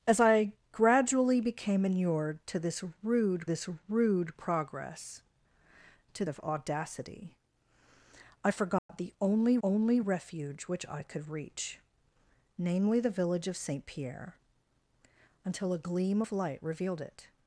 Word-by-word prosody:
As 230 +1 +6
I 220 -3 +7 0.2
gradually 255 +2 +6
became 210 -4 0
inured 165 -5 0
to 185 - -3
this 170 +1 -3 0.2
rude 205 -7 +1
this 165 +1 -3 0.2
rude 200 -7 +2
progress, 165 -5 -5 0.9
to 200 - -3
of 145 - -6
audacity, 155 0 -6 1.1
I 205 - +5
forgot 195 -2 -2
the 180 +1 -7
only 225 +5 +5
only 220 +5 +4
refuge 165 -8 -4
which 180 -1 -5
I 145 -2 -9
could 155 -1 -10
reach, 155 -3 -7 0.8
namely, 190 +6 +2
the 250 0 +1
village 180 -2 -1
of 185 -1 -3
Saint 140 -4 -5
Pierre, 140 +5 -10 1.1
until 185 0 -2
a 175 - -3
gleam 185 +5 0
of 220 -1 -1
light 180 -9 -3
revealed 160 +1 -4
it. 140 - -13
185 Hz, 125 wpm, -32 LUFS, 165-215 Hz, 1.1 s, I